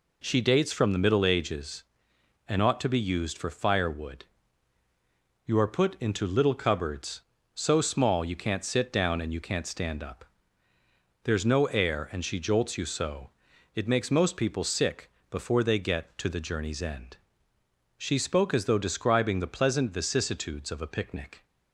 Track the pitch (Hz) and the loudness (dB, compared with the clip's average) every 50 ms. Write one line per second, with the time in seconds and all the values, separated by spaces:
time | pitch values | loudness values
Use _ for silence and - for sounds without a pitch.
0 | _ _ _ _ - - - 131 107 123 127 143 156 - - - 135 104 95 90 | _ _ _ _ -6 0 0 2 4 6 4 4 4 0 2 2 2 4 4 4
1 | 92 107 107 101 95 92 92 87 78 - 80 71 73 73 - - _ _ _ _ | 4 4 6 6 6 4 4 2 2 -2 -8 -8 -8 -10 -14 -16 _ _ _ _
2 | _ _ _ _ _ _ _ _ _ - 107 95 104 117 127 - - 131 123 127 | _ _ _ _ _ _ _ _ _ -4 0 2 2 2 2 2 -2 0 0 0
3 | 107 92 92 85 85 80 - - - 85 - - - 104 101 98 90 82 76 73 | 0 0 0 0 0 -4 -6 -6 -8 -8 -6 -2 0 2 2 2 2 0 -2 -6
4 | 76 69 69 - - _ _ _ _ _ _ _ _ _ _ _ _ _ _ _ | -10 -12 -12 -16 -20 _ _ _ _ _ _ _ _ _ _ _ _ _ _ _
5 | _ _ _ _ _ _ _ _ _ - 113 107 107 101 - - 185 190 190 - | _ _ _ _ _ _ _ _ _ 2 4 4 4 2 2 0 0 0 0 -2
6 | 127 110 101 - 107 90 90 120 139 143 127 - - 120 104 90 87 76 73 71 | -2 -2 0 0 -2 0 2 4 4 4 2 2 2 2 2 2 0 -4 -6 -6
7 | - - - - _ _ _ _ _ _ _ - - - 151 160 147 - - 151 | -10 -12 -12 -14 _ _ _ _ _ _ _ -4 0 2 2 2 2 0 2 2
8 | 131 113 95 85 85 85 90 - - 110 98 92 - - - 123 123 - - 107 | 4 4 4 2 0 -2 -6 -4 -2 -4 -2 -2 -4 -2 0 0 0 2 0 0
9 | 92 87 85 85 82 82 82 82 - - 101 87 85 - - - 90 80 78 76 | 2 2 0 0 -2 -4 -6 -6 -4 -4 -6 -4 -4 -8 -6 -4 -4 -4 -4 -6
10 | 78 71 69 _ - _ _ _ _ _ _ _ _ _ _ _ _ _ _ _ | -10 -12 -14 _ -20 _ _ _ _ _ _ _ _ _ _ _ _ _ _ _
11 | _ _ _ _ _ - 110 98 95 113 131 139 143 - - 110 92 85 78 76 | _ _ _ _ _ 0 0 2 4 4 4 4 2 2 2 2 2 2 0 -2
12 | 76 - - 92 85 - - 90 80 - 104 110 120 120 - - 87 - - - | -6 -8 -8 -8 -6 -6 -6 -6 -2 2 2 2 2 0 -4 -6 -6 -6 -4 -4
13 | 87 76 71 71 67 - _ _ _ _ _ _ _ _ _ 110 101 107 127 123 | -4 -4 -4 -10 -14 -18 _ _ _ _ _ _ _ _ _ -6 -2 0 0 0
14 | - - 139 151 180 175 - - 113 101 - 95 85 - - - 143 98 80 - | 0 0 2 2 2 0 0 -2 -4 -2 -2 -2 -4 -2 0 0 0 0 -2 -6
15 | - _ _ _ _ _ - 90 - - 120 120 113 113 110 104 90 95 90 82 | -20 _ _ _ _ _ -10 -10 -4 0 0 2 2 2 0 0 0 -2 -2 -2
16 | - _ _ - - 95 82 87 80 - 85 78 78 78 78 78 87 80 71 67 | -4 _ _ -6 -6 -4 -4 -4 -6 -6 -6 -6 -4 -6 -6 -6 -6 -6 -6 -8
17 | 62 - - _ _ _ _ _ _ _ _ _ _ _ _ _ _ _ _ _ | -12 -18 -20 _ _ _ _ _ _ _ _ _ _ _ _ _ _ _ _ _
18 | - - 143 131 - - - 185 196 185 - 123 101 - 113 104 95 92 - - | -4 -2 -2 -2 0 2 2 2 2 2 0 0 2 2 2 2 2 -2 -4 0
19 | - 123 113 113 113 110 95 92 90 90 - - 135 135 123 143 135 110 90 92 | 2 4 4 4 4 2 0 -2 -2 -4 -2 0 0 2 2 0 -2 -2 -2 -4
20 | 82 - - 131 - - 104 - - 85 76 73 73 - 85 73 80 78 - 110 | -6 0 0 -2 0 -2 -4 -6 -6 -8 -8 -8 -8 -10 -8 -8 -8 -6 -6 -6
21 | - - - 73 69 - - - _ _ _ _ _ _ | -6 -6 -10 -12 -12 -12 -18 -20 _ _ _ _ _ _